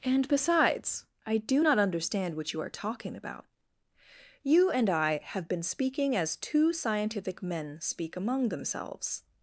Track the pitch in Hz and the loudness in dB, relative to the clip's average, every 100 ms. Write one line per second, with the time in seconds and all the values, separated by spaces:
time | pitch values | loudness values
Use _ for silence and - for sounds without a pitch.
0 | 254 269 262 277 - 339 233 - - - | 2 2 4 2 4 4 4 2 -6 -10
1 | - _ - 220 220 262 320 226 202 170 | -14 _ -2 -2 2 2 4 4 2 0
2 | - 202 180 156 151 160 151 - 208 240 | -2 -2 -2 -4 -4 -4 -6 -6 -6 -6
3 | 180 170 - - _ _ _ _ _ _ | -8 -8 -10 -12 _ _ _ _ _ _
4 | - - - _ 269 330 370 254 214 160 | -20 -20 -20 _ 4 6 6 4 2 4
5 | 156 151 - 196 170 175 170 - 262 262 | 2 0 -2 -6 -2 -4 -4 -2 -2 0
6 | 277 226 160 - - 302 311 330 233 214 | 0 2 0 -4 0 2 2 2 -2 0
7 | 214 220 185 180 180 170 151 160 - - | 0 -2 -6 -6 -4 -4 -6 -8 -8 -6
8 | 165 180 202 262 240 160 - - - - | -6 -4 -2 0 0 -2 -6 -6 -8 -8
9 | - - _ _ | -8 -10 _ _